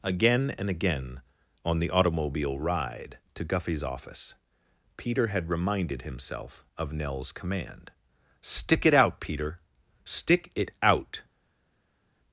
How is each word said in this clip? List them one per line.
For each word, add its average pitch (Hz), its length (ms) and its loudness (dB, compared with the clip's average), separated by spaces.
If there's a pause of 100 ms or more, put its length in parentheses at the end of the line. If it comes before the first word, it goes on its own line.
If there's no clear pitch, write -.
Again 117 540 4
and 101 100 -4
again 76 540 -2 (420)
on 82 140 2
the 82 140 0
automobile 76 640 2
ride 71 640 -4 (160)
to - 80 -6
Guffey's 82 400 -2
office 64 500 -6 (640)
Peter 117 300 0
had 95 220 -2
reminded 85 540 -2
himself 62 640 -8 (100)
of 78 160 -4
Nell's 71 400 -4
command, 78 600 -8 (500)
"Stick - 420 0
it 151 120 6
out, 120 240 6
Peter! 76 400 -4 (440)
Stick - 520 2
it - 160 -2 (100)
out!" - 400 2 (1120)